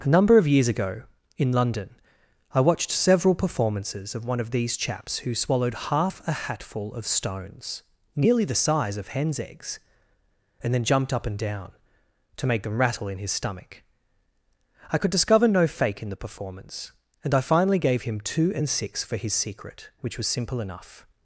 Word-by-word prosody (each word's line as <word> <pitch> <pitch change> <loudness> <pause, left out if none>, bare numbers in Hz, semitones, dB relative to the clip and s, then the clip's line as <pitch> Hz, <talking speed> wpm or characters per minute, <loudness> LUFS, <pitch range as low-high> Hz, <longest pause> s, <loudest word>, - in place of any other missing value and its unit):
A 140 - 0
number 205 +9 +9
of 175 - +2
years 140 -3 +5
ago, 95 -5 -3 0.3
in 130 -4 +1
London, 120 -5 0 0.6
I 130 +3 +5
watched 170 -1 +3
several 185 0 +5
performances 105 - -3
of 115 0 -7
one 125 0 -2
of 115 -2 -4
these 120 -1 -1
chaps - - -4
who 120 -2 -5
swallowed 125 -1 -1
half 165 +7 0
a - - +1
hatful 105 -8 -6
of 115 -2 -8
stones, 95 0 -3 0.3
nearly 230 +10 +4
the - - -3
size 150 - +2
of 100 -1 -9
hen's 145 +2 -2
eggs, - - -8 0.8
and 120 - -1
then 125 -1 +1
jumped 135 +3 +2
up 120 0 -2
and 105 -3 -5
down, 105 -3 -6 0.6
to - - -3
make 115 -5 0
them 110 +1 -4
rattle 120 -5 +1
in 95 -1 -7
his 100 -1 -4
stomach. 95 -2 -6 1.1
I - - +3
could 200 -3 -1
discover 220 +5 +6
no 185 -6 +5
fake 100 -8 -2
in 110 - -8
the 95 - -7
performance, 95 0 -11 0.3
and 145 -2 +1
I 135 - +5
finally 175 +7 +4
gave 130 -8 +1
him 110 -1 -5
two 160 - +1
and 150 - -1
six 130 - -1
for - - -5
his - - -2
secret, - - -5
which - - -7
was - - -2
simple 120 0 -2
enough. 95 -5 -12
125 Hz, 185 wpm, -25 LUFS, 105-155 Hz, 1.1 s, number